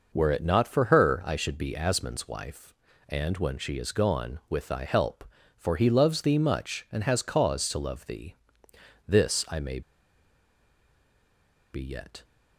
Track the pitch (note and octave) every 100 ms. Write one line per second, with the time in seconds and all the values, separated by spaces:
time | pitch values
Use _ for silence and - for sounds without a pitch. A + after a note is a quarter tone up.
0 | _ D#2+ D2+ D2 E2 G2 A#2+ - B2+ D#3+
1 | D#2+ B1+ - D#2 - D2 C#2+ B1+ E2+ F#2+
2 | B1+ A#1 - G#1+ G1+ - - _ _ _
3 | - D2 D2+ F2 D2+ C2 - C2+ B1 -
4 | G#2 C#2+ A#1 - _ D2+ - B1+ C2+ A2+
5 | C2 - - _ _ _ - E2 A#2 A#2
6 | D#3 D#3+ D3 D3 D3+ D2+ - - - A2+
7 | G#2+ B2 - D#3+ G#2 C#2 - E2 C#2 C2+
8 | - A#1 D2 - _ _ _ - - _
9 | - G#2 D2 - - D#2+ C#2 C2 - _
10 | _ _ _ _ _ _ _ _ _ _
11 | _ _ _ _ _ _ _ C2 C2 C2
12 | G1+ - - _ _